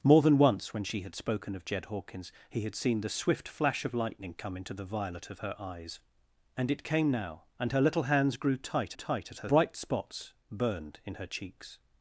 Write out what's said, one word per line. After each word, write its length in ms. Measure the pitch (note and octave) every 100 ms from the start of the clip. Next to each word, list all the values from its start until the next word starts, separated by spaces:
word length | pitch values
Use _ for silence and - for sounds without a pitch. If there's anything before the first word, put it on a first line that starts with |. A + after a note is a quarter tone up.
More 180 | C3+ D#3
than 160 | D3+ C#3+
once 360 | C#3+ G2 -
when 100 | A2
she 180 | G2 G#2+
had 140 | F2+
spoken 400 | - - G#2+ -
of 100 | F#2+
Jed 200 | - G2
Hawkins 460 | - G#2 - F#2+ F#2 - -
he 120 | A#2+
had 140 | G#2+
seen 260 | - B2+ A2
the 80 | G2+
swift 380 | - - C#3+ -
flash 380 | - D3 -
of 80 | B2+
lightning 400 | A#2+ A2+ - F#2+
come 240 | - G2+ F#2
into 160 | F#2
the 120 | G2
violet 440 | F#2 G#2+ G2 F2 -
of 100 | F#2+
her 160 | G#2 -
eyes. 400 | F#2+ F2 E2+ - _ _ _ _ _ -
And 140 | B2+
it 120 | C#3
came 280 | - D#3+ D#3
now, 320 | B2 F2+ D#2+ _ _
and 140 | A#2+
her 80 | C3
little 220 | C#3+ E3+
hands 340 | B2+ C#3+ C#3 -
grew 200 | C#3 C3
tight 400 | - C#3+ G2
tight 400 | - - A#2+ -
at 80 | -
her 100 | G#2
bright 280 | D3 E3+
spots 580 | - - A2+ - - - _ _
burned 500 | G#2 A#2+ F#2 D2+ -
in 100 | -
her 120 | F#2 F#2
cheeks. 520 | - F#2 _ - - _ _